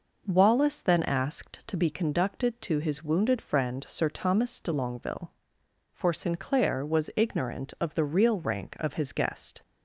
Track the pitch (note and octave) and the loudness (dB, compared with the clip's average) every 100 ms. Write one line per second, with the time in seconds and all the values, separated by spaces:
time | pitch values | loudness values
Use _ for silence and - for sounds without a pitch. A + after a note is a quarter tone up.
0 | _ _ - F3 G3+ A#3+ D4 - - F3 | _ _ 0 6 6 6 2 2 2 2
1 | - C3+ C#3 - - - - E3 D#3+ - | 2 0 -2 -4 -10 -14 -6 -2 -2 0
2 | D#3+ D3+ G3 - A#3+ - - D3+ D#3 D3 | 0 2 0 0 -4 -2 -2 -2 0 -4
3 | D3+ E3 A3 B3+ - C#3+ B2+ B2+ - - | -2 0 2 0 0 0 0 -4 -8 -2
4 | D#3 - F#3 G3 A#3+ - - D3 B2 B2 | -2 0 0 2 0 -4 -2 -2 -2 -4
5 | - - - _ _ _ _ _ _ _ | -6 -8 -10 _ _ _ _ _ _ _
6 | F3 E3 F3 E3+ - C4+ F#3+ C3 D3 D#3+ | -2 0 -2 -4 0 2 2 0 0 0
7 | D#3 - A3 F3+ B2 C2+ C3 - D#3+ - | 0 0 0 0 -4 -4 -8 -4 -4 -2
8 | D3 E3 A#3 G3+ D3+ G2+ - - D3 - | 0 2 2 2 -2 -4 -6 -6 -4 -2
9 | C#3+ - - - - - _ _ | -4 -2 -2 -4 -10 -12 _ _